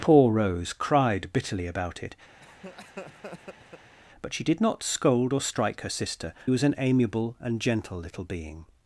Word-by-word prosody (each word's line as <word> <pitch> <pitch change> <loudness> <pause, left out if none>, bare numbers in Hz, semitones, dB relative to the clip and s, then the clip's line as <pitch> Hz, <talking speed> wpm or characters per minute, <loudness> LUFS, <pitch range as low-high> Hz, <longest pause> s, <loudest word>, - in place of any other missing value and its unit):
Poor 140 -7 +8
Rose 95 -6 0
cried 130 -10 +2
bitterly 100 -9 -3
about 85 -1 -6
it, - - -11 2.1
but - - -10
she - - -3
did 160 +4 +1
not 225 -1 +1
scold 130 -3 +2
or 135 - +1
strike - - -1
her - - -7
sister, 80 0 -5 0.2
was 130 +1 +2
an 145 0 +4
amiable 120 -3 +1
and 115 -2 -4
gentle 110 -5 -1
little 85 +3 -11
being. 80 -3 -11
115 Hz, 150 wpm, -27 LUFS, 90-130 Hz, 2.1 s, Poor